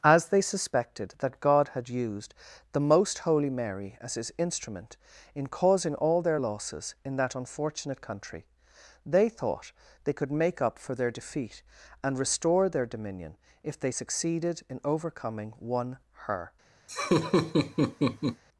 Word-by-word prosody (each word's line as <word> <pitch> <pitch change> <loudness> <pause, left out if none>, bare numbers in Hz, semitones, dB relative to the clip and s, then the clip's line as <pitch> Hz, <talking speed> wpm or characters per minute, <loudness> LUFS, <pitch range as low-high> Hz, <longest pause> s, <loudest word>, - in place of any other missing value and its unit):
As 165 +2 +9
they 195 +2 +6
suspected 180 - -1
that 135 -2 -3
God 145 0 +6
had 125 -2 -6
used 120 -5 -5 0.4
the - - +1
most 155 +7 +5
holy 150 -4 +3
Mary 100 -4 -5
as 120 +1 -5
his 115 0 -5
instrument 120 - -4 0.4
in 140 -1 -4
causing 180 +2 +3
all 165 +4 +3
their 160 -3 +3
losses 105 -7 -4
in 135 -1 -5
that 130 0 +1
unfortunate 140 +1 -5
country, 80 -6 -11 0.6
they 195 +6 +5
thought 225 - -5 0.3
they 145 - +1
could 145 0 -4
make 165 +4 +1
up - - +1
for 130 - -6
their 125 -2 0
defeat - - -8 0.4
and 135 -1 0
restore 170 +7 +4
their 125 - -1
dominion 100 -8 -10 0.3
if 150 -2 -6
they 130 - -1
succeeded 165 +7 -1
in 130 -2 -10
overcoming 145 -9 -3
one 125 +2 -3
Her. - - -6
135 Hz, 140 wpm, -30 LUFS, 120-165 Hz, 0.6 s, As